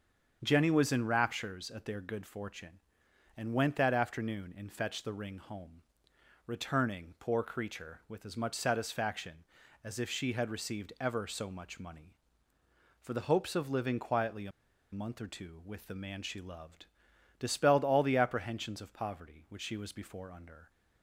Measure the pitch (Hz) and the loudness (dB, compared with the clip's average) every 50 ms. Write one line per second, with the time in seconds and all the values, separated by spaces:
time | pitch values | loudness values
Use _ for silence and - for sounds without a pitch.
0 | _ _ _ _ _ _ _ _ - 113 147 143 151 165 160 151 143 - 135 123 | _ _ _ _ _ _ _ _ 2 6 6 6 8 8 6 6 6 6 4 2
1 | 117 110 117 117 120 113 - - - 104 95 90 90 - 110 110 - - 104 104 | 2 4 4 4 4 4 2 -4 -6 -8 -10 -10 -12 -10 -10 -8 -6 -6 -6 -6
2 | 92 92 110 104 95 - - 101 101 98 - - - 85 90 101 _ _ _ _ | -6 -6 -6 -6 -8 -8 -8 -8 -8 -6 -8 -12 -16 -16 -18 -20 _ _ _ _
3 | _ _ _ _ _ _ _ - 110 113 117 127 139 147 147 - 135 131 123 120 | _ _ _ _ _ _ _ -8 -4 0 2 4 4 4 4 4 4 6 6 4
4 | 120 - - - 113 113 110 101 95 90 82 98 104 101 - - 113 107 - - | 2 0 -2 -4 -4 -4 -4 -6 -8 -10 -10 -10 -12 -12 -4 -4 -4 -4 -4 -6
5 | - 113 104 101 104 98 98 95 - - 107 98 87 85 82 85 _ _ _ _ | -6 -6 -6 -6 -8 -8 -10 -12 -12 -12 -14 -14 -12 -16 -18 -20 _ _ _ _
6 | _ _ _ _ _ _ - _ _ - 120 117 - - 139 135 127 117 101 90 | _ _ _ _ _ _ -20 _ _ -8 -6 -6 -4 2 4 4 4 4 0 -4
7 | 85 82 - _ - - 117 117 113 - - 123 113 104 - - 82 80 80 - | -10 -14 -18 _ -2 0 2 2 0 0 -4 -4 -4 -4 -6 -10 -12 -14 -14 -18
8 | _ - 90 90 - 104 90 117 117 113 - - - 127 117 113 107 - - - | _ -14 -14 -12 -12 -10 -6 -4 -4 -2 -4 0 2 2 2 2 0 -4 -2 -2
9 | 110 107 101 - - 90 82 82 85 _ _ - - - - _ - 107 98 117 | -2 -2 -2 -4 -10 -12 -14 -16 -20 _ _ -20 -20 -20 -20 _ -12 -8 -4 -4
10 | 120 - - - 139 127 117 123 120 110 110 107 - - 113 104 98 - - _ | -4 -2 -2 -2 0 0 0 0 -2 -2 -2 -6 -4 -4 -4 -6 -6 -10 -8 _
11 | 131 127 117 113 101 - - - 110 98 95 92 85 - - - 90 87 85 78 | -2 -2 0 -2 -4 -4 -6 -6 -6 -6 -6 -10 -10 -12 -12 -12 -12 -12 -12 -14
12 | 78 95 _ _ _ _ _ _ _ _ _ _ _ _ _ _ _ _ _ _ | -18 -20 _ _ _ _ _ _ _ _ _ _ _ _ _ _ _ _ _ _
13 | _ - 120 120 - - 156 190 185 - - 180 147 135 135 131 120 127 123 117 | _ -2 -2 -2 4 6 4 4 4 2 -2 -2 0 2 0 2 2 2 0 0
14 | - - 120 117 113 110 104 104 101 98 - _ _ _ _ _ _ _ 98 101 | 0 2 4 4 4 2 -2 -6 -8 -8 -10 _ _ _ _ _ _ _ -8 -6
15 | 104 113 117 - 113 98 - - 98 85 82 82 85 98 107 101 - - 98 95 | -6 -6 -6 -8 -8 -10 -8 -10 -12 -12 -12 -14 -12 -12 -12 -12 -10 -10 -10 -8
16 | 98 98 98 98 95 - - 101 90 90 87 82 80 80 85 _ - _ _ _ | -6 -6 -6 -6 -6 -8 -8 -8 -10 -10 -10 -12 -12 -16 -16 _ -20 _ _ _
17 | _ _ _ _ _ _ _ _ - 120 - - - 143 143 143 143 139 135 143 | _ _ _ _ _ _ _ _ -2 -2 0 6 8 8 8 8 8 6 6 6
18 | 143 139 131 127 123 123 - 113 92 120 113 110 - 113 104 - 101 - _ - | 6 6 6 6 6 4 4 -2 -2 -2 -4 -4 -4 -6 -8 -8 -10 -14 _ -6
19 | 113 104 98 82 85 78 76 78 80 _ 101 98 - - 113 104 101 98 - 101 | -4 -4 -4 -8 -14 -18 -18 -20 -18 _ -12 -10 -6 -6 -4 -4 -6 -8 -8 -10
20 | 95 - - 95 92 92 90 87 85 82 80 78 85 _ _ _ _ _ _ _ | -12 -10 -10 -12 -10 -12 -14 -16 -16 -16 -18 -20 -20 _ _ _ _ _ _ _